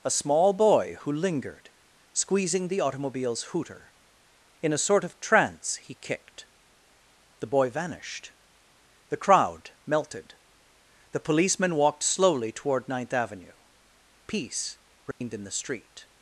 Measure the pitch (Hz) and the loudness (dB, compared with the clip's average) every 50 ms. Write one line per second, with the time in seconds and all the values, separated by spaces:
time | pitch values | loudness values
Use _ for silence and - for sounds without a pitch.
0 | _ 131 - - - 147 143 160 180 202 196 196 220 214 170 120 92 80 - - | _ -2 -2 -2 0 2 2 4 4 4 4 6 6 6 6 6 4 0 -8 -8
1 | - 147 147 151 175 190 170 135 107 95 73 - _ - _ _ _ _ _ _ | -6 -4 -4 -2 -2 -2 -2 -2 -4 -6 -14 -16 _ -20 _ _ _ _ _ _
2 | _ _ _ - - - 190 202 190 170 170 190 185 170 190 196 160 139 135 131 | _ _ _ -4 -2 0 0 0 0 0 0 -2 -2 -2 -2 0 0 -2 -2 -2
3 | 143 139 120 131 127 120 117 113 - - - 170 143 - 95 - - - _ _ | -6 -6 -4 -2 -2 -2 -2 -4 -8 -4 -4 -6 -6 -6 -12 -18 -20 -20 _ _
4 | _ _ _ _ _ _ _ _ _ _ _ _ - 156 151 143 - - 202 196 | _ _ _ _ _ _ _ _ _ _ _ _ -2 -2 0 0 2 2 2 2
5 | 190 165 - _ - - 220 208 156 104 82 - - - - - - - 127 _ | 2 -2 -10 _ 0 4 4 4 4 4 -2 -8 -8 -8 -8 -8 -10 -18 -18 _
6 | - - 135 - _ - _ - - _ _ _ _ _ _ _ _ _ _ _ | -8 -8 -8 -8 _ -20 _ -20 -20 _ _ _ _ _ _ _ _ _ _ _
7 | _ _ _ _ _ _ _ _ - 113 135 135 131 127 117 147 175 175 107 80 | _ _ _ _ _ _ _ _ -6 0 2 2 2 2 -2 -6 -6 -6 -8 -12
8 | - - - - - - - _ _ _ _ _ _ _ _ _ _ _ _ _ | -12 -14 -14 -14 -14 -18 -20 _ _ _ _ _ _ _ _ _ _ _ _ _
9 | _ _ 151 - - - 190 170 120 90 85 - _ - - _ _ - 147 156 | _ _ -8 -4 6 6 6 6 6 2 -2 -10 _ -20 -20 _ _ 0 0 0
10 | - - - 101 - - - _ _ _ _ _ _ _ _ _ _ _ _ _ | 0 -4 -12 -14 -14 -16 -20 _ _ _ _ _ _ _ _ _ _ _ _ _
11 | _ _ - 143 - - 156 156 185 190 - - 190 180 170 147 143 147 143 - | _ _ -8 -6 -2 2 2 4 4 2 2 0 0 0 2 4 4 2 2 0
12 | - - - - 190 185 160 127 113 110 - - - 143 135 127 120 - 131 127 | -4 -4 2 4 4 4 4 2 -2 -4 -6 -4 -2 0 0 0 -2 -4 -6 -6
13 | 123 - 135 127 117 101 104 92 85 82 - _ _ _ _ _ _ _ _ _ | -4 -2 -2 -2 -2 -2 -6 -16 -16 -20 -20 _ _ _ _ _ _ _ _ _
14 | _ _ _ _ _ - - 208 135 98 - - - - - _ _ _ _ _ | _ _ _ _ _ -8 -6 -6 -6 -6 -8 -8 -8 -8 -12 _ _ _ _ _
15 | _ - - _ 123 117 113 104 101 98 - - - - 135 98 _ _ _ - | _ -12 -10 _ -8 -8 -8 -10 -10 -8 -8 -8 -6 -6 -10 -10 _ _ _ -20
16 | - _ _ _ | -20 _ _ _